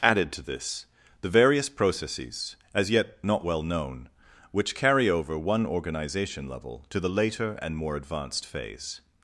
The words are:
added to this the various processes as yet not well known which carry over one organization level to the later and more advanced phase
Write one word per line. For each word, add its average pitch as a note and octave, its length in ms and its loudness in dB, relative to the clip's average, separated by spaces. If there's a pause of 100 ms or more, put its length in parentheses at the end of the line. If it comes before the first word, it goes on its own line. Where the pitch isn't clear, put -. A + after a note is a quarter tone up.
added G#2 280 4
to - 100 -10
this - 460 -8 (340)
the F#2+ 80 -6
various C3+ 400 6
processes - 880 -2 (180)
as G#2 160 2
yet A2 320 2
not G#2 220 2
well E2 180 0
known C#2 460 -4 (420)
which G2+ 240 -2
carry C3+ 360 4
over D#2+ 280 0
one G#2 280 0
organization D#2+ 800 -4
level B1 400 -12
to F#2+ 140 -4
the F2+ 80 0
later G#2+ 480 0
and D#2+ 180 -6
more D#2 220 -4
advanced C#2 480 -6
phase - 560 -10 (220)